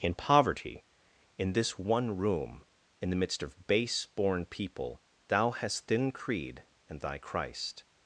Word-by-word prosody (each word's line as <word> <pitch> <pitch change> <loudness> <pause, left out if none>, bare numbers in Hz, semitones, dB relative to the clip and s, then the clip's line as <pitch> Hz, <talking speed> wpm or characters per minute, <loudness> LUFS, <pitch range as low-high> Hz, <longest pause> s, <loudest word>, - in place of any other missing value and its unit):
In 85 0 +1
poverty, 145 +6 +4 0.5
in 95 0 -1
this 115 +3 +2
one 115 +2 +1
room, 100 +2 -1 0.4
in 90 - -1
the - - 0
midst 90 0 0
of 90 - -11
base 115 +3 +3
born 95 -3 +1
people, 95 -9 -7 0.3
thou 110 +4 +4
hast 105 -4 -3
thin}' 130 +4 +2
creed 65 - -5 0.3
and - - -11
thy - - -5
Christ. - - -5
100 Hz, 150 wpm, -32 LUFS, 95-115 Hz, 0.5 s, poverty